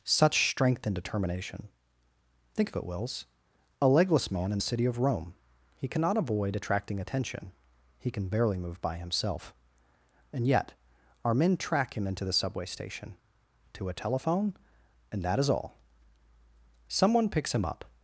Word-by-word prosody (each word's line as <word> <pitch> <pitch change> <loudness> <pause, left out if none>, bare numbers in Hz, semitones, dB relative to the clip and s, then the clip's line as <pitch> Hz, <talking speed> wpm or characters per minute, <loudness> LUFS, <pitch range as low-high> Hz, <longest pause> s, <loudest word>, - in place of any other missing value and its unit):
Such 155 0 +6
strength 125 -4 +2
and 100 - 0
determination! 90 0 -4 0.9
Think - - +2
of - - -17
it, - - -3
Wills, 85 -8 -5 0.6
a 135 - +7
legless 155 - +5
man 95 +1 -1
in 105 - 0
the 100 - -1
city 120 +3 0
of 120 -1 0
Rome. 105 -10 0 0.4
He 130 - -4
cannot 170 - +1
avoid 105 - 0
attracting 100 0 -2
attention. 100 -3 -5 0.4
He 125 - -4
can 100 -4 -4
barely 110 0 +2
move 90 0 -8
by 85 0 -3
himself. 85 0 -2 0.8
And 120 -1 -1
yet, 135 - +3 0.5
our 115 - +3
men 170 +9 +4
track 135 -5 0
him 100 -2 -1
into 95 0 -4
the 95 - -3
subway - - +1
station, - - -9 0.6
to 95 - -6
a - - -5
telephone... 160 - 0 0.6
and 100 - -4
that 90 +7 +1
is 140 0 +3
all. - - 0 1.1
Someone 215 - +4
picks 155 -6 -1
him - - +2
up. - - -6
110 Hz, 160 wpm, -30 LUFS, 95-140 Hz, 1.1 s, a